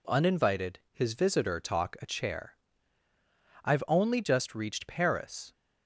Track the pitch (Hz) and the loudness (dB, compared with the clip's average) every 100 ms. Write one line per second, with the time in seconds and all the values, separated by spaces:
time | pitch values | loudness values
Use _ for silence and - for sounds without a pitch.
0 | - 127 175 185 107 98 92 - _ - | 2 2 4 4 2 2 -4 -6 _ -4
1 | 120 113 190 165 101 85 - 92 90 - | -2 2 2 2 0 -4 -2 -2 -2 -6
2 | - - 110 80 87 _ _ _ _ _ | -8 -6 -4 -6 -10 _ _ _ _ _
3 | _ _ _ _ _ - - 147 - 165 | _ _ _ _ _ -8 0 0 4 2
4 | 220 247 208 131 - 110 107 - - - | 4 0 2 0 0 -6 -6 -6 -8 -2
5 | 175 101 - - - _ _ _ | 0 0 -4 -14 -16 _ _ _